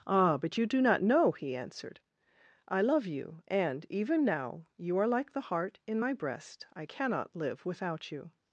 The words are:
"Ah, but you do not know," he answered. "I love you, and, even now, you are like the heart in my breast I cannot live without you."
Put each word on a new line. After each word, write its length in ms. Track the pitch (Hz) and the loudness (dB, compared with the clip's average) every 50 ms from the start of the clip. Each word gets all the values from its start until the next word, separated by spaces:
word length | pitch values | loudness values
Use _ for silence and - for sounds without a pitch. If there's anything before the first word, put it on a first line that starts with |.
| _ | _
"Ah, 280 | - 190 190 185 175 151 | 2 4 4 6 4 4
but 220 | 135 160 165 - | 2 -2 -2 0
you 100 | 226 233 | 0 0
do 140 | 220 - 262 | 2 2 4
not 220 | 262 240 196 - | 4 4 4 4
know," 300 | - 208 262 320 339 196 | 4 4 4 6 4 4
he 260 | - - - 139 127 | 2 0 -6 -6 -6
answered. 420 | 127 123 - - - - - - - _ _ _ _ _ _ _ _ _ - _ _ _ - | -6 -8 -10 -12 -14 -14 -14 -16 -18 _ _ _ _ _ _ _ _ _ -20 _ _ _ -4
"I 100 | 185 190 | 0 2
love 260 | 202 247 311 311 220 | 2 4 4 2 2
you, 360 | 185 151 135 - - 160 160 _ | 0 -6 -6 -6 -8 -12 -16 _
and, 380 | - 190 196 180 151 131 147 160 _ | -2 0 2 2 0 -2 -4 -8 _
even 340 | - 196 214 233 330 320 294 | -4 -2 0 2 2 4 4
now, 420 | 226 165 147 131 120 - 165 160 _ _ | 4 2 0 -2 -6 -8 -10 -14 _ _
you 180 | - 175 175 175 | -8 -4 -2 0
are 120 | 190 208 | 2 2
like 260 | 233 240 240 277 - _ | 2 2 0 -2 -4 _
the 180 | 277 269 - | -8 -4 -2
heart 260 | 185 165 175 202 _ _ _ | -2 -2 -2 -4 _ _ _
in 140 | - 220 | -6 -4
my 160 | 220 233 262 277 | -2 -2 -2 -4
breast 540 | - 160 139 117 - - - - _ - _ - | -4 -4 -6 -6 -6 -10 -18 -20 _ -20 _ -14
I 100 | - | -14
cannot 540 | 156 - - - 269 262 202 139 101 - _ | -12 -12 -6 -4 -2 -2 -2 -2 -4 -6 _
live 280 | 175 156 131 113 - - | -6 -4 -4 -4 -4 -6
without 460 | 180 175 - 196 175 165 156 - - | -8 -6 -4 -6 -6 -6 -8 -10 -12
you." 220 | 156 139 - 165 _ _ _ _ | -12 -12 -12 -16 _ _ _ _